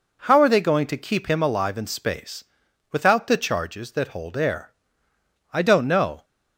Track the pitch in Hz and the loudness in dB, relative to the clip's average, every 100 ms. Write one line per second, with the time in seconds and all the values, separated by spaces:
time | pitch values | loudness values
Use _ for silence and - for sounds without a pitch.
0 | _ _ - 277 285 220 175 151 147 143 | _ _ 4 6 6 4 2 0 0 -6
1 | - 208 - 160 156 107 98 101 107 - | -4 -4 -2 -2 0 0 -2 -4 -8 -6
2 | 113 87 - - _ _ _ _ _ 147 | -6 -6 -10 -18 _ _ _ _ _ 0
3 | 185 220 226 233 - 92 85 101 120 - | 2 2 0 -2 0 -4 -4 -10 -8 -6
4 | 135 90 82 127 151 85 - _ _ _ | -6 -6 -8 -4 -4 -4 -12 _ _ _
5 | _ _ _ _ _ 151 180 190 127 185 | _ _ _ _ _ -4 2 2 2 0
6 | 117 71 _ _ _ | -2 -6 _ _ _